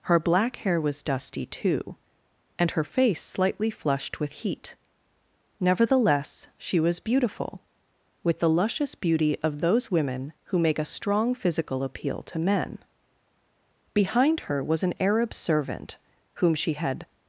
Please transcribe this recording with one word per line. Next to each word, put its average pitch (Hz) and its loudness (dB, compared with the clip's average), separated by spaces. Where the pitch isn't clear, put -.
Her 170 6
black 185 2
hair 170 0
was 147 -2
dusty, 139 -4
too, - -2
and 175 2
her 156 -2
face 254 2
slightly 196 -2
flushed - -2
with 147 -2
heat, - -8
nevertheless 180 2
she - -2
was 170 2
beautiful, - -2
with 165 0
the 165 4
luscious 202 0
beauty 160 0
of 147 -2
those 185 2
women 139 0
who - -2
make 160 2
a 151 -2
strong 214 -2
physical 151 -2
appeal - -6
to - -8
men. 180 0
Behind 254 2
her 139 -2
was 156 0
an 180 0
Arab 220 0
servant, - -2
whom 170 2
she 151 -2
had 139 -4